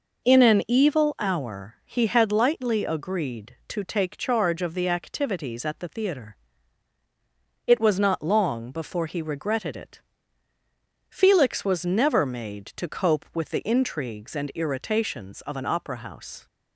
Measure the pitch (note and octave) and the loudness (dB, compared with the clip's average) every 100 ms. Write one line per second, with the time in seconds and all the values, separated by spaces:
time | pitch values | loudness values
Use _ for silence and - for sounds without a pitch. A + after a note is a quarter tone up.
0 | _ _ B3 C4 A#3+ G#3 - A#3+ D4 D#4 | _ _ 6 8 8 6 4 4 4 4
1 | D4+ - G3 F3 B2 G2 G2 _ _ - | 0 0 -2 -2 -4 -8 -10 _ _ 0
2 | A3+ - A3 G#3+ B3 D#4+ B3 A3 - D#3 | 2 4 4 2 2 0 -2 -2 -2 -4
3 | D#3+ F#3+ C#3 A#2+ G#2 - - - F#3+ G#3+ | -4 -4 -4 -6 -12 -20 -8 -8 -4 -2
4 | F#3 - - A#3+ F3+ E3+ F3 E3+ F3+ F3 | -2 -4 -2 0 0 0 -4 -2 -2 -2
5 | - - C#4 F#3+ C3+ A#2 D#3 - - - | -4 -4 -4 -2 -6 -6 -6 -6 -8 -6
6 | G#3+ C3+ G#2+ - _ _ _ _ _ _ | -6 -6 -12 -20 _ _ _ _ _ _
7 | _ _ _ _ _ _ - A#3+ A3 F#3 | _ _ _ _ _ _ 2 4 4 4
8 | G3+ F#3 D3+ G#3+ F3 A2+ A#2 C#3+ D#3 F3+ | 2 0 0 0 0 -2 -6 -8 -6 -4
9 | D#3+ F3+ D#3 C#3+ G3+ A3 E3 A2 - - | -4 -4 -6 -6 -4 -4 -4 -10 -14 -20
10 | _ _ _ _ _ _ _ _ _ _ | _ _ _ _ _ _ _ _ _ _
11 | _ - F#4 F#4+ C4 - G3+ F3+ F3 G3 | _ 4 6 6 2 0 -2 -2 0 0
12 | C#4+ B3+ C3+ B2 A2 G2+ G2 - B2+ - | 2 2 0 -4 -6 -8 -12 -10 -10 -2
13 | F#3 D#3 _ E3 D#3+ D#3 - B3 B3+ - | 0 0 _ -6 -4 -4 0 0 0 -4
14 | B2+ G#2+ G#2+ D3+ C#3+ - D#3+ C3 - A3 | -6 -8 -8 -6 -6 -4 -4 -4 -2 -2
15 | A3 - F#2+ G2+ - C3+ C3 E3 - A#2+ | -2 -8 -12 -12 -8 -6 -2 -4 -4 -10
16 | A2 E2+ - - _ _ _ | -10 -14 -16 -18 _ _ _